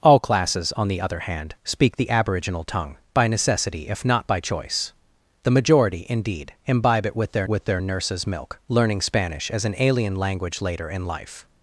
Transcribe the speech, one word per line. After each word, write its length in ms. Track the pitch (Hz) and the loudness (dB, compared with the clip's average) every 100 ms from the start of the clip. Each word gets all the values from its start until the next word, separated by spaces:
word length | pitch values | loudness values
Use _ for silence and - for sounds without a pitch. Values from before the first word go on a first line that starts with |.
All 160 | 160 139 | 10 8
classes, 520 | - 101 90 92 85 | 6 0 0 -2 -4
on 160 | - 101 | -2 -2
the 120 | 92 | 0
other 200 | 92 85 | -4 -4
hand, 340 | - 82 78 - | -6 -6 -8 -12
speak 320 | - - 135 | -10 2 2
the 140 | - 120 | 2 0
aboriginal 540 | 113 110 92 - 87 | 2 2 -2 -4 -6
tongue, 340 | 80 90 73 67 _ | -6 -6 -6 -12 _
by 140 | 131 117 | 2 2
necessity 600 | 110 - 110 - 80 76 | 2 0 0 -2 -6 -8
if 160 | 101 | -4
not 220 | 123 120 | 0 0
by 140 | - 92 | 0 -2
choice. 540 | - 85 - - - _ _ _ _ _ | -2 -6 -4 -6 -6 _ _ _ _ _
The 80 | 123 | 2
majority, 560 | 127 127 156 110 87 - | 2 6 4 4 -2 -4
indeed, 440 | 117 104 82 69 - | -4 -2 -6 -10 -10
imbibe 400 | - 127 120 113 | -2 2 4 2
it 100 | 104 | 0
with 180 | 110 107 | -2 -2
their 140 | 110 95 | -2 0
with 180 | 104 - | -2 0
their 140 | 92 | -2
nurse's 460 | 95 95 - 90 - | -2 -4 -4 -4 -4
milk, 340 | 90 - - - | -6 -8 -16 0
learning 340 | 120 113 101 | 2 2 0
Spanish 500 | - 110 90 80 - | 0 0 -2 -4 -6
as 120 | 113 | -4
an 120 | 104 98 | -4 0
alien 380 | 131 123 104 95 | 2 2 0 -2
language 440 | 95 95 90 - | -2 -2 -6 -4
later 300 | 95 85 80 | -4 -4 -6
in 160 | 92 90 | -6 -6
life. 400 | 82 - - - _ | -8 -12 -20 -20 _